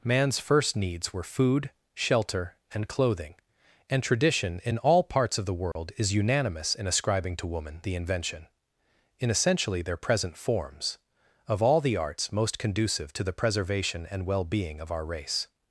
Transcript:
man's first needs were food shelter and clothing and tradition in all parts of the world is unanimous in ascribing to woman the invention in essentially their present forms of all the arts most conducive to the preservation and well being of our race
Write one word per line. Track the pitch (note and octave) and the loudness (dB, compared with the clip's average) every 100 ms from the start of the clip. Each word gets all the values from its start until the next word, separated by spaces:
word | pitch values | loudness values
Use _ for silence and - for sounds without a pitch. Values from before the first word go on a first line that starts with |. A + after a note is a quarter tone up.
man's | A#2+ B2+ C#3 - | 2 2 2 0
first | - D3 - | 4 4 4
needs | G#2+ F#2+ E2+ - | -2 -2 -2 -6
were | F#2+ | -6
food | - - B2+ C#3 C#3 _ _ | -6 2 4 4 -2 _ _
shelter | - - A#2+ G#2+ F#2 F2 _ _ | -6 2 2 2 -4 -4 _ _
and | G#2+ G2+ | -6 -4
clothing | - C3 F#2 D#2 - _ _ _ _ - | 2 2 2 -4 -14 _ _ _ _ -2
and | C3+ | -2
tradition | - A#2+ D#3 - F#2+ F2 | 2 4 4 2 -2 -4
in | A#2+ A#2 | -2 0
all | C#3 F3 | 4 4
parts | F3 C#3 A#2+ - | 4 0 2 0
of | |
the | G2 | -2
world | F2+ F2+ D#2+ E2+ | -2 -2 -4 -8
is | - G#2 | -2 2
unanimous | G2+ G#2 C#3 B2 - - | 4 4 2 0 -2 -4
in | - G2 | -2 0
ascribing | - - F#2+ F2+ F2 | 0 2 0 0 -4
to | F2 | -4
woman | E2 D2+ D#2+ | -4 -6 -8
the | G2 | -4
invention | F2+ E2+ F#2 E2 D#2 E2 _ _ _ _ _ _ _ | -4 -2 -2 -2 -8 -16 _ _ _ _ _ _ _
in | B2 | 0
essentially | G#2 F3+ F#3+ - F2+ | 2 2 2 0 -2
their | F2 F2 | -2 -4
present | - A2 F#2 - | 2 2 0 -4
forms | - A2 C#2+ D2 - - _ _ _ _ - | -2 -2 -2 -6 -8 -8 _ _ _ _ -4
of | G#2 | 2
all | A#2 D#3+ | 4 4
the | C#3+ G2 | 2 0
arts | D2+ - - | -2 -4 -4
most | G#2 A2 - | 0 -2 0
conducive | A2 G2 A2 - D2 | -2 0 0 -2 -6
to | - | -4
the | F#2 | -4
preservation | - A#2 G#2 F#2 G2+ F#2 F2 E2 | 0 0 0 0 -2 -2 -6 -6
and | G2 | -4
well | F2+ G2 | -2 -2
being | E2+ G#2+ E2+ D2+ | 0 -2 -2 -8
of | D#2+ | -6
our | E2 | -6
race | D#2+ E2 C#2+ - - _ _ | -4 -8 -4 -6 -6 _ _